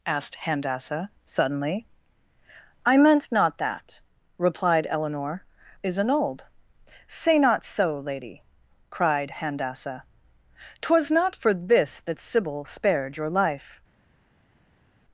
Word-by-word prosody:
asked 145 -1 +2
Handassah, 150 +2 -3 0.2
suddenly. 145 - -1 1.0
"I 250 +2 +5
meant 295 0 +6
not - - +2
that," - - -5 0.4
replied 175 -2 +1
Eleanor. 155 +2 -5 0.4
"Is 190 -1 -3
annulled." 280 +7 -1 0.6
"Say 325 -2 +4
not 255 -6 +3
so, 170 -8 +3
lady," 135 -4 -10 0.5
cried 145 -5 -1
Handassah 140 -3 -6 0.8
"'twas 325 -2 +3
not 350 +4 +2
for 225 -4 +2
this 180 -3 +2
that 165 -2 -7
Sybil 150 -11 -1
spared 145 -5 -2
your 155 0 -4
life. 165 -5 -2
160 Hz, 105 wpm, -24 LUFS, 145-220 Hz, 1.0 s, meant